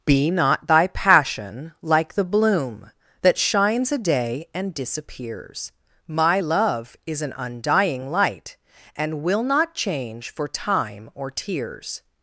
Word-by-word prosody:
Be 145 +2 +4
not 140 -7 +2
thy 160 +2 +6
passion 150 - +3
like 160 0 +2
the 200 - 0
bloom, 170 - 0 0.3
That 185 - +5
shines 220 +6 +2
a 290 - +1
day 135 - -1
and 190 0 -5
disappears., 130 -3 -8 0.3
My 160 +4 +2
love 165 - -1
is 155 -1 -4
an 145 -3 -5
undying 130 - 0
light. 170 - -1 0.4
And 155 0 -4
will 195 +7 +1
not 305 +6 +1
change 125 - -4
for 150 - -5
time 110 - -3
or 135 -1 -7
tears. 140 - -6
155 Hz, 130 wpm, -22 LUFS, 130-195 Hz, 0.4 s, thy